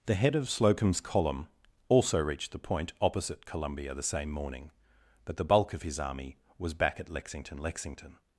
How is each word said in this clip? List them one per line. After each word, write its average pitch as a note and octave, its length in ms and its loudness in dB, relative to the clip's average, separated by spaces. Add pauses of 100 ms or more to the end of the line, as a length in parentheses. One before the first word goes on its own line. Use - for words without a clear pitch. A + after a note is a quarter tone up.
The A2 80 2
head B2+ 200 2
of D3 140 0
Slocum's G#2 500 4
column D2+ 480 -2 (400)
also B2+ 300 6
reached D2 360 -2
the - 60 -10
point E2 400 -4
opposite - 460 -2
Columbia C#2+ 480 -6
the C#2 80 -8
same D2+ 300 -4
morning, C#2+ 400 -8 (540)
but - 120 -6
the F2+ 80 -2
bulk G2+ 300 6
of F2 80 -8
his D#2 180 -6
army C2+ 380 -8 (200)
was E2+ 140 -4
back D#2 300 0
at - 80 -12
Lexington C#2+ 480 -10
Lexington. C#2+ 640 -8 (180)